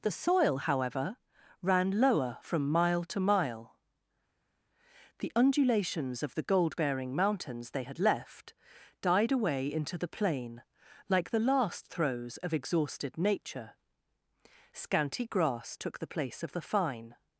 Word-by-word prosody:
The 215 - 0
soil, 345 - +3
however, 135 - -1 0.4
ran 190 +2 +3
lower 155 - +3
from 145 -3 -1
mile 175 +1 +3
to 185 +3 -5
mile; 160 - 0 1.4
the - - -5
undulations 225 - +3
of 150 - -4
the 155 - -2
gold 180 -4 +2
bearing 135 -4 -1
mountains 170 - -1
they 135 -2 -4
had 135 +5 -11
left 210 +4 0 0.5
died 195 +7 +3
away 145 - +1
into 160 +3 -3
the 175 -1 -5
plain, 125 - -2 0.5
like 185 -3 +2
the 225 - +1
last 250 -4 +1
throes 125 -8 -2
of 180 -2 -6
exhausted 150 -2 -2
Nature. 170 - -2 1.0
Scanty 150 - -1
grass 155 - -1
took - - -7
the - - -8
place 130 +5 -5
of 165 - -6
the 175 - -5
fine 125 - -2
165 Hz, 135 wpm, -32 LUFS, 135-200 Hz, 1.4 s, soil